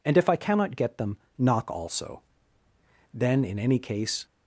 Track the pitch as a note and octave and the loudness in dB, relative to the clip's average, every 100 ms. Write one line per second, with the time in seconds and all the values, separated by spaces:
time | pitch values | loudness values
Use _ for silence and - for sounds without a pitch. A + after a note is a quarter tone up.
0 | D3 D#3 F3 F3 - G#3 G3+ B2 A#2 - | 4 4 4 0 2 0 0 -2 -4 -2
1 | G#2 G2+ _ - B2+ A2+ - - E2 - | -6 -6 _ 0 2 2 -2 -8 -8 -8
2 | - - _ _ _ _ _ _ _ _ | -10 -14 _ _ _ _ _ _ _ _
3 | _ A#2 B2 C3 A2 G2+ A#2+ B2+ - G#2 | _ -2 2 2 0 -2 2 0 0 -4
4 | G#2+ - - _ | -4 -6 -10 _